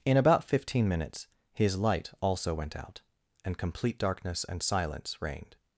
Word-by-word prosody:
In 135 -1 +5
about 155 +5 +8
fifteen 130 -5 +1
minutes 85 -5 -3 0.3
his 100 -3 +2
light 100 -6 +1
also 95 -3 0
went 80 -1 -6
out - - -13 0.4
and 90 -2 -4
complete 110 +7 -3
darkness 95 -3 -2
and 90 -2 -7
silence - - -1
reigned. - - -8
95 Hz, 155 wpm, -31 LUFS, 85-115 Hz, 0.4 s, about